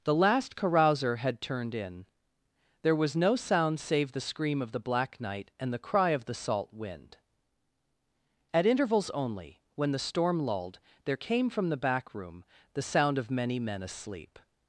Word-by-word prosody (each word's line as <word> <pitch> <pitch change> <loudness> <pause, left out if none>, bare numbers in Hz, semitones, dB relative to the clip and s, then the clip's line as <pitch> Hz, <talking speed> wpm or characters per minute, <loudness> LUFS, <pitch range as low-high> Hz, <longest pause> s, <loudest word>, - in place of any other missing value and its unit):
The 150 - +3
last 205 +10 +4
carouser 155 - +4
had 125 -1 -2
turned 120 -3 -4
in. 95 -4 -8 0.7
There 160 0 +4
was 155 -1 +1
no 185 +7 +5
sound 165 -10 +2
save 145 -3 0
the 135 - -4
scream 150 +2 -2
of 125 -4 -5
the 125 - -4
black 125 +2 -2
night 100 -3 -7
and 130 -1 -3
the 120 -1 -6
cry 190 -3 +4
of 145 -7 0
the 120 - -6
salt 105 -3 -3
wind. 105 -5 -12 1.3
At 165 +3 +4
intervals 225 - +3
only, 115 -11 -6
when 145 -1 0
the 135 - -1
storm 170 +5 +1
lulled, 95 - -4 0.3
there 140 -2 -1
came 240 - 0
from 210 -5 -1
the 155 - 0
back 130 -2 -1
room 90 -3 -12 0.3
the 140 - -3
sound 145 0 +3
of 125 -5 -3
many 125 -1 -1
men 105 -5 -5
asleep. 95 0 -11
135 Hz, 175 wpm, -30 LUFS, 115-165 Hz, 1.3 s, no